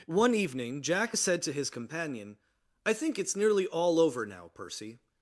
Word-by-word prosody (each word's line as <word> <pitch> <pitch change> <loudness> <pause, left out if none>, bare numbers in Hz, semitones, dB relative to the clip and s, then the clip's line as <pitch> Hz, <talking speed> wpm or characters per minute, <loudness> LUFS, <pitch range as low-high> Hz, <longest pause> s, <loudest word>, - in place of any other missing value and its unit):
One 220 +9 +4
evening 140 - -2
Jack 195 - 0
said 180 -4 +3
to 155 - -1
his 140 -1 -3
companion, 120 -5 -8 0.5
"I 215 - +4
think 310 +3 -3
it's 195 - -1
nearly 200 -1 +3
all 170 0 +1
over 160 -9 +3
now, 90 -4 -17
Percy. 110 +3 -12
165 Hz, 175 wpm, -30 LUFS, 125-200 Hz, 0.5 s, One